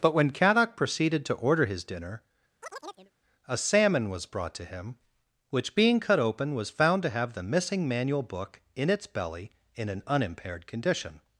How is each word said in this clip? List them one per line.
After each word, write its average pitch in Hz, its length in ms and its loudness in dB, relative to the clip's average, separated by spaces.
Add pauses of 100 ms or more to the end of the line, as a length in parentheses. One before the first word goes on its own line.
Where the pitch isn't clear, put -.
But 165 140 4
when 147 160 6
Cadoc 208 440 4
proceeded 156 500 0
to - 100 -2
order 143 320 2
his 95 160 -6
dinner, 90 400 -10 (1200)
a 127 100 -2
salmon 185 540 2
was 90 160 -6
brought 90 280 -6
to 87 100 -10
him 92 340 -12 (500)
which - 280 -2
being 226 240 6
cut 208 180 2
open 139 380 0
was 110 160 -4
found 170 320 4
to 156 60 0
have 120 240 -2
the 92 100 -8
missing 175 440 0
manual 131 360 0
book 95 380 -10 (120)
in 139 160 0
its 202 160 -2
belly 90 460 -6 (240)
in 107 140 -4
an 98 180 -6
unimpaired 90 580 -4
condition. 117 540 -4 (200)